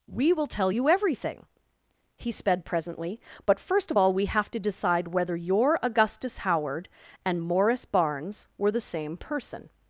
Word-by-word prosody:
"We 295 +9 +2
will 305 -4 -1
tell 190 -6 0
you 245 +9 +1
everything," 365 - +1 0.7
he 240 - -5
sped 185 -5 +1
presently. 170 +4 -4 0.3
"But 200 0 +5
first 390 +1 0
of 205 - +3
all 190 -1 +5
we 195 +2 +1
have 210 0 0
to 230 - -4
decide 180 -4 0
whether 180 0 -1
your 205 - +2
Augustus 230 +1 +2
Howard 160 -2 -1 0.4
and 175 -2 -1
Morris 195 +8 +2
Barnes 170 +1 0
were 205 +1 +2
the 235 - -1
same 160 -6 -1
person. 290 +7 -5
195 Hz, 165 wpm, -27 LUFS, 175-235 Hz, 0.7 s, But